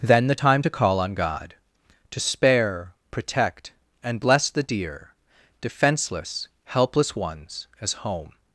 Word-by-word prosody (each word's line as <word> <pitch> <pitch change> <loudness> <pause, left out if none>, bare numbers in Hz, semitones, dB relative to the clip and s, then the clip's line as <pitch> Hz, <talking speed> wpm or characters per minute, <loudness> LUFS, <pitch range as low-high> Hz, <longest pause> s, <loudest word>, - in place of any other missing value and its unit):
Then 120 0 +6
the 140 - +3
time 140 0 +4
to 165 - +1
call 95 -10 +2
on 95 +1 -2
God 90 - -4 0.6
to - - -8
spare, 105 -9 +2 0.2
protect, - - -3 0.3
and 120 -3 -5
bless 130 +3 +5
the 150 - -2
dear, 95 - -6 0.5
defenseless, 145 +2 -1 0.2
helpless 130 +3 +1
ones 80 -7 -8
as - - -1
home. - - -8
120 Hz, 135 wpm, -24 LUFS, 95-135 Hz, 0.6 s, Then